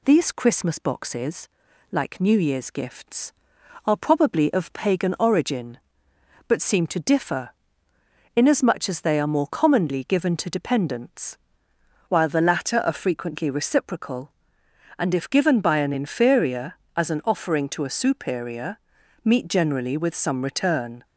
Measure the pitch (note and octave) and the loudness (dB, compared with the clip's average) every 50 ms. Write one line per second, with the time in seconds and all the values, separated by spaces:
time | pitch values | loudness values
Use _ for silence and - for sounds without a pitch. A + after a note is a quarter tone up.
0 | _ - C#4+ E4 E4+ - - - - A#3+ F#3 - - E3+ D#3 - _ C#3+ B2+ - | _ 6 4 4 4 0 -6 0 0 0 0 2 -2 -4 -4 -2 _ -6 -6 -4
1 | - - - A#2+ B2 C#3+ F3 - - _ _ _ _ _ _ _ _ _ - D#3 | -8 -10 -8 -6 -6 -6 -6 -8 -18 _ _ _ _ _ _ _ _ _ -4 -4
2 | C3+ - - - F3+ G3+ A3 G#3+ E3+ D3 C3+ C3 B2 - _ - B2+ B2+ - - | -4 -4 -4 0 2 2 4 4 2 0 -2 -2 -6 -8 _ -8 -8 -8 -10 -18
3 | - _ - - - - _ _ _ _ _ _ _ - - - _ - G#3+ - | -20 _ -14 -14 -14 -14 _ _ _ _ _ _ _ -20 -20 -6 _ 0 0 0
4 | - - D#4+ D4+ D#4+ A#3+ - E3 D3 D3+ - F#3 F3 - _ - - G#3 F#3+ F3+ | 2 2 4 4 4 2 4 2 2 2 0 -2 -4 -4 _ -4 0 0 0 0
5 | - F#3 F#3 - A3+ A#3 A3 F3+ - - C#3+ B2 A#2 A#2+ A#2 - _ _ _ _ | 0 -2 0 0 0 2 2 2 0 -2 -6 -6 -8 -12 -16 -20 _ _ _ _
6 | _ _ _ _ _ _ _ - _ _ A#3 G3 - - - F3+ E3+ - - F3 | _ _ _ _ _ _ _ -20 _ _ -2 -2 0 0 0 0 0 0 -2 -6
7 | - - C#4+ C4 - - D3+ C3 B2 - _ _ _ _ _ _ _ _ _ _ | 2 2 2 2 2 -4 -6 -6 -6 -10 _ _ _ _ _ _ _ _ _ _
8 | _ _ _ _ _ _ _ A#3+ B3 D4 D4 - C4 A#3+ - - - - F3 - | _ _ _ _ _ _ _ 4 6 6 4 4 4 2 2 0 -4 -6 -6 -2
9 | - E3 D3+ D3+ D3 D3+ D3+ D3 C#3+ - - - - D#4 D4 A3+ F3 C3+ C#3 C3+ | 0 0 0 2 0 0 0 -2 -2 -2 -2 2 4 4 6 4 2 0 -2 -6
10 | C3 - F#3+ F3+ E3+ F3+ F3 - - E3 - F3+ - - B3+ A3+ F#3 C#3 C3+ A#2 | -2 0 -2 0 2 0 -2 -2 -4 -6 -8 -8 -2 0 0 0 0 0 -2 -6
11 | B2 - _ - - - - _ _ _ _ _ _ _ _ _ _ _ _ _ | -8 -14 _ -16 -16 -16 -16 _ _ _ _ _ _ _ _ _ _ _ _ _
12 | _ _ F#3 E3 D#3+ D3 D3+ D#3+ E3 F3 F3 F#3 - - A#3 - - - D#3 - | _ _ 2 2 2 4 2 2 4 4 2 2 -2 -2 -2 0 0 -2 -4 -2
13 | - F#3+ E3 - - F3 D#3 - E3 D3 B2+ C#3+ - - - C#4+ - - - - | -2 -2 -2 -2 -6 -8 -6 -4 -4 -2 -2 -4 -6 0 -2 -2 -2 -2 -10 -10
14 | - - C3 B2+ C3+ _ _ _ _ _ _ _ _ _ _ _ _ - - - | -8 -10 -10 -10 -10 _ _ _ _ _ _ _ _ _ _ _ _ -20 -8 -4
15 | F3 F#3 E3+ F3 - - - C#4 C4 D#4 C4+ A3+ E3+ F3 D3+ D3+ D3 C#3+ C#3+ C3+ | -2 0 0 -2 -2 2 2 2 4 4 2 4 4 2 2 2 0 0 -2 -4
16 | C#3+ - - - A#3 B3+ C#4 B3 F3 B2+ B2+ B2 B2+ D#3+ - _ _ _ _ E3+ | -6 -8 0 2 4 4 6 4 2 0 -2 -4 -8 -10 -12 _ _ _ _ -4
17 | E3 D#3 D#3+ D3+ - A3+ G3+ - - F#3 E3 D3 C#3+ C3+ - - D3 C3+ - - | -2 -2 -2 -2 0 -2 -2 -2 -2 -2 0 0 0 -2 -4 -6 -6 -6 -4 0
18 | - C4 C4+ _ - - B2+ A#2+ A#2+ A#2+ A#2 A#2 B2 E3 G#3+ _ _ _ _ _ | 0 0 0 _ -4 -6 -6 -4 -6 -8 -8 -8 -8 -8 -10 _ _ _ _ _
19 | _ _ _ _ _ A3 A#3 B3 - E3+ - F#3+ E3 D#3 C#3+ C3 B2 B2 C3+ D#3 | _ _ _ _ _ 2 2 2 2 0 0 2 2 2 0 -2 -2 -2 -4 -2
20 | E3 E3+ - - - D#3+ C3+ B2+ C3 C3+ _ - - F#3 E3 C3+ A#2+ A#2 A#2 A#2 | -2 -4 -4 -4 -4 -4 -2 -2 -4 -4 _ -2 -2 0 0 -2 -4 -6 -12 -16
21 | _ _ _ | _ _ _